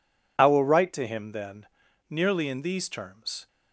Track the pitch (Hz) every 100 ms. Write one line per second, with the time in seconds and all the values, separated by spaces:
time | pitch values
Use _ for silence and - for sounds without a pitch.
0 | _ _ _ - 139 143 139 160 185 147
1 | 117 110 107 107 101 101 104 _ _ _
2 | _ 156 190 185 143 131 160 185 175 -
3 | 95 101 - - - _ _